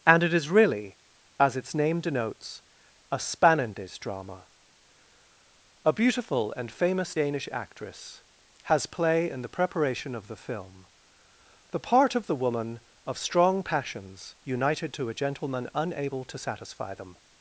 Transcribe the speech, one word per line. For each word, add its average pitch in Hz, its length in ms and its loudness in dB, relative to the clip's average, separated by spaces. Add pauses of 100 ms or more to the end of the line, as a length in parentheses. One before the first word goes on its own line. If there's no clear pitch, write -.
And 165 180 10
it 165 100 2
is 151 160 2
really, 135 480 4 (420)
as 135 160 6
its 131 200 -6
name 156 260 2
denotes, 127 600 -4 (500)
a" 143 60 0
Spannendes 123 840 2
Drama," 95 460 -10 (1400)
A 156 100 4
beautiful 147 640 0
and 120 160 -8
famous 185 440 -2
Danish 143 400 -2
actress - 720 -12 (400)
has 156 240 2
play 165 420 0
in 127 140 -8
the 117 60 -8
preparation 143 680 -2
of 101 120 -10
the 110 80 -8
film 95 520 -10 (840)
the 165 80 -4
part 254 360 4
of 233 120 -2
the 160 80 0
woman 117 440 -2 (260)
of 135 120 -6
strong 185 460 2
passions 98 800 -6
united 135 500 -2
to 123 160 -4
a 113 40 -6
gentleman 139 600 -4
unable 143 500 -4
to 131 140 -12
satisfy 101 560 -8
them. 92 220 -16 (240)